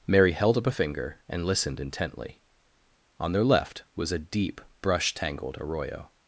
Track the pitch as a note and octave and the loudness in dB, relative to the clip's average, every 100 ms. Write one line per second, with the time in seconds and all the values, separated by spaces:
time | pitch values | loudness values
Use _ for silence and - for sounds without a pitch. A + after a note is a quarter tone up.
0 | - G2 F#2 E2 G#2 A#2+ B2+ - D#2 C#2+ | 4 6 6 6 2 2 0 0 -2 -2
1 | B1+ - - F2 F2 F#2+ D2 C2+ C#2 - | -8 -10 -8 -4 0 0 -2 -4 -8 -6
2 | E2+ - - - _ _ _ _ _ _ | -6 -6 -14 -14 _ _ _ _ _ _
3 | _ _ E2 F#2+ A#2+ A2 - - - - | _ _ -2 2 4 4 2 -16 -14 -6
4 | E2 F2 D#2 G#2 F2+ - - _ G2 F2 | -4 -4 -2 -2 -2 -4 -20 _ 0 2
5 | - - D#2+ C#2+ C2 - C#2+ D#2+ C#2 C#2 | 0 -2 -4 -4 -8 -6 -4 -4 -4 -8
6 | D2 _ | -12 _